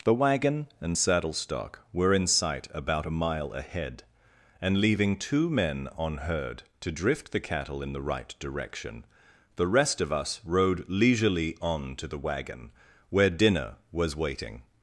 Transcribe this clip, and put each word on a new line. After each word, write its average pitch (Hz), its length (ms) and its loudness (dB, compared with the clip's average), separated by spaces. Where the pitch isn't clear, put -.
The 110 120 6
wagon 139 520 2
and 85 180 -2
saddle 82 380 2
stock - 580 -8
were 92 220 4
in 92 120 2
sight 76 480 0
about 78 320 -2
a 80 120 -4
mile 80 340 -2
ahead, 69 520 -8
and 98 180 2
leaving 101 380 4
two 151 320 0
men 73 480 0
on 78 200 -2
herd 69 440 -4
to 90 120 -6
drift 95 420 -2
the 107 80 -2
cattle 71 420 -6
in 69 100 -6
the 69 80 -6
right 69 380 -6
direction, 67 680 -10
the 90 100 2
rest 127 340 2
of 76 120 0
us 73 320 -4
rode 92 440 2
leisurely 98 720 2
on 73 360 -4
to 80 100 -10
the 71 120 -8
wagon, 67 520 -8
where 95 200 6
dinner 82 440 4
was 80 240 0
waiting. 65 480 -6